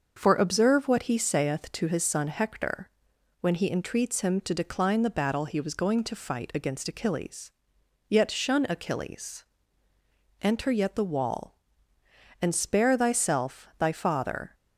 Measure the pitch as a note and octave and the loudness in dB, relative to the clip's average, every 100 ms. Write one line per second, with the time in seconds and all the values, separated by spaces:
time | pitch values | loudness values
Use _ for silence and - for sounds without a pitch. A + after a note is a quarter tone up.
0 | _ - G3+ F#3+ F#3+ A3+ A#3+ C#4 C4+ A#3+ | _ 0 4 4 4 4 6 4 4 0
1 | - A#3 - D#3 D3 D3+ - - D#3+ E3+ | 2 -2 0 0 0 -2 -6 -4 -2 0
2 | - D3+ D3 D3 A3 - - - - _ | 0 0 -2 -2 -4 -4 -6 -6 -12 _
3 | _ _ _ _ F3+ F3 F#3+ F3+ - A#3 | _ _ _ _ 0 2 0 0 0 0
4 | A#3+ - F#3+ F#3+ - E3+ E3 - F#3+ G#3+ | 0 0 0 0 -2 -4 -2 0 2 2
5 | A#3 E3+ C#3 C#3+ D3+ D3+ D3 - F3+ A3+ | 0 0 0 -2 -2 -4 -6 -2 0 0
6 | A3+ - - B2+ - D3 C#3 C3 - - | -2 -8 -6 -8 -6 -4 -4 -6 -10 -4
7 | A3+ C#3 - - - _ _ _ _ _ | -4 -2 -6 -14 -18 _ _ _ _ _
8 | _ G#3+ G#3 - - C#4 C#4 E3+ - B2 | _ 2 2 -2 0 0 0 -2 -4 -6
9 | - - - - _ _ _ _ _ _ | -6 -10 -14 -16 _ _ _ _ _ _
10 | _ _ _ _ G3 A3+ - A#3 G3 - | _ _ _ _ 0 0 0 0 0 0
11 | G3 C#3+ B2 - - _ _ _ _ _ | -2 0 -2 -4 -8 _ _ _ _ _
12 | _ - - - F3 E3 - G3+ A#3+ B3+ | _ -20 -20 -2 0 0 0 2 4 4
13 | A#3+ A#3+ - C#3+ B2+ - - _ D#3+ D#3+ | 2 2 0 0 -2 -8 -20 _ -2 0
14 | F#3 D3 B2+ - - _ _ | 0 0 -2 -6 -10 _ _